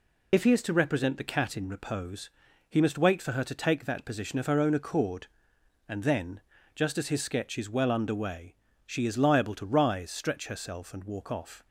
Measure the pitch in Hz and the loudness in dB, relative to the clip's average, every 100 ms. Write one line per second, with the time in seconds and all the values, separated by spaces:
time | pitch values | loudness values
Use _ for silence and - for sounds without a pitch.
0 | _ _ _ 190 240 240 - 170 147 143 | _ _ _ 4 6 4 4 2 4 2
1 | 135 135 - - 120 - 95 98 - 101 | 0 -2 -4 -2 -2 -4 -6 -8 -6 -6
2 | 90 101 - _ _ _ _ 156 160 143 | -6 -10 -14 _ _ _ _ 2 2 4
3 | 175 185 - 123 123 - 160 160 - 117 | 4 4 -2 -4 -4 -2 0 0 -2 -6
4 | - 107 101 135 127 147 151 147 - 170 | -6 -6 -4 -4 2 2 4 0 0 0
5 | 104 90 - _ _ _ _ _ - 104 | 0 -2 -12 _ _ _ _ _ -10 -4
6 | 120 127 87 98 _ _ _ - 151 165 | 0 0 -2 -12 _ _ _ -2 -2 -2
7 | 139 147 - 127 107 - 104 120 131 117 | -2 -2 0 -4 -4 -8 -4 0 2 2
8 | 107 107 104 85 87 _ _ _ - - | 0 -2 -2 -6 -14 _ _ _ -10 -2
9 | 117 107 147 143 107 98 98 147 143 95 | -2 4 6 6 2 -4 2 4 4 0
10 | 87 - - 143 - 101 - 90 90 98 | -6 -6 -6 -6 -8 -10 -8 -10 -10 -12
11 | 95 101 - 101 - - _ | -8 -8 -6 -8 -8 -20 _